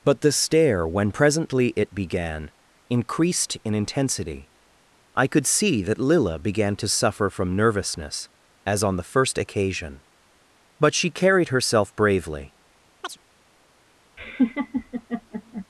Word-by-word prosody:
But 140 -1 +2
the 150 - +4
stare, 135 - +3
when 100 +4 -1
presently 140 -1 +2
it 105 - -2
began, 85 -6 -6 0.4
increased 160 +8 0
in 105 -1 -3
intensity. 105 - -3 0.6
I 125 - +3
could 145 -2 +1
see 195 - +4
that 110 +3 -2
Lilla 135 - +2
began 105 -1 -2
to - - -5
suffer - - +2
from 95 -1 -4
nervousness, 105 -2 -1 0.4
as 100 +2 0
on 95 -2 +1
the 90 -1 -7
first 130 -2 +1
occasion; 90 -8 -4 0.7
but 150 -1 +4
she 180 - +2
carried 185 -3 +3
herself 115 -5 +1
bravely. 85 -10 -1
105 Hz, 115 wpm, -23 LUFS, 95-140 Hz, 0.7 s, the